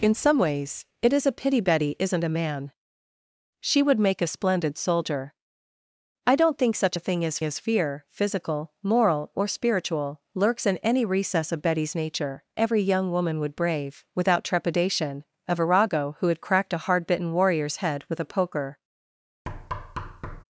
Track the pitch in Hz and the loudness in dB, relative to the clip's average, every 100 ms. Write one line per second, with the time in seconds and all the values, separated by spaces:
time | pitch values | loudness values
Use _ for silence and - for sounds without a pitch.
0 | 214 214 285 294 170 143 143 - - _ | 2 4 4 4 2 0 -4 -8 -10 _
1 | 240 277 277 - 269 262 180 160 147 - | 2 4 2 0 0 2 2 2 2 0
2 | 185 175 165 165 160 143 139 _ _ _ | -2 0 0 0 -2 -4 -8 _ _ _
3 | _ _ _ _ _ _ - 285 285 233 | _ _ _ _ _ _ 0 2 4 4
4 | 202 190 170 - 190 185 160 147 - 170 | 4 2 -2 0 0 2 0 -2 0 0
5 | 165 143 139 _ _ _ _ _ _ _ | 0 -4 -6 _ _ _ _ _ _ _
6 | _ _ - 269 330 302 240 - 185 170 | _ _ 2 4 4 2 0 2 -2 -2
7 | - 175 165 - 156 - - 226 151 139 | -4 -2 -2 -2 -4 -4 -2 0 0 -4
8 | _ - 202 196 - 151 156 _ 196 233 | _ -4 -2 -2 -4 -4 -6 _ 0 2
9 | 214 151 151 - 202 - 240 202 - 156 | 4 2 -2 -4 -4 -2 0 0 -2 -2
10 | 143 147 _ 185 208 233 208 185 220 262 | -4 -8 _ 0 0 2 -2 0 0 0
11 | 214 190 196 170 160 156 165 160 156 170 | 2 0 0 -2 -2 -2 0 0 -2 -4
12 | 156 - 143 135 _ - 220 220 190 190 | -4 -4 -6 -6 _ -4 0 2 2 0
13 | 190 175 170 156 147 147 170 156 139 - | 0 0 0 -2 -4 -2 -2 -2 -6 -12
14 | _ - 180 175 - 175 175 165 185 - | _ -2 2 0 0 -2 0 0 0 -2
15 | 147 139 - _ - 170 165 180 214 156 | -4 -6 -14 _ -4 -2 2 4 2 0
16 | 143 147 175 165 - 190 - 160 - 180 | -2 -2 -2 -2 0 0 0 -6 0 -2
17 | 170 175 170 165 190 165 147 - 180 143 | 0 -2 0 2 2 2 -2 -4 -4 -4
18 | - 165 160 - 180 151 135 143 _ _ | -6 -6 -4 -2 -2 -2 -6 -10 _ _
19 | _ _ _ _ - - - - - - | _ _ _ _ -12 -10 -10 -10 -10 -12
20 | - - - - - | -12 -14 -14 -14 -18